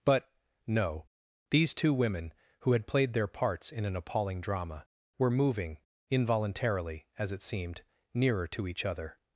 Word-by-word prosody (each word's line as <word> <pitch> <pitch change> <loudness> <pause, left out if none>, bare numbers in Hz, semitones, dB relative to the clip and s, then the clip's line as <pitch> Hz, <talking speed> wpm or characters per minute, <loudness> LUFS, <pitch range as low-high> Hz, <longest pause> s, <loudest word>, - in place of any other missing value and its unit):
But, 135 -1 +5 0.4
no, 95 -9 0 0.4
these 155 +2 +6
two 155 -2 +4
women 100 - 0 0.3
who 125 - +4
had 115 -3 +1
played 135 -4 +3
their 110 -3 +2
parts - - 0
in 110 -2 -4
an 100 -2 -2
appalling 95 +1 -2
drama, 85 -5 -5 0.3
were 130 -2 +4
moving, 115 - +1 0.3
involuntarily, 105 - 0
as 105 -2 -2
it 100 0 -6
seemed, 90 -4 -1 0.3
nearer 120 -8 +2
to 95 +4 -5
each 90 +2 -3
other. 80 -5 -5
105 Hz, 155 wpm, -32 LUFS, 90-120 Hz, 0.4 s, these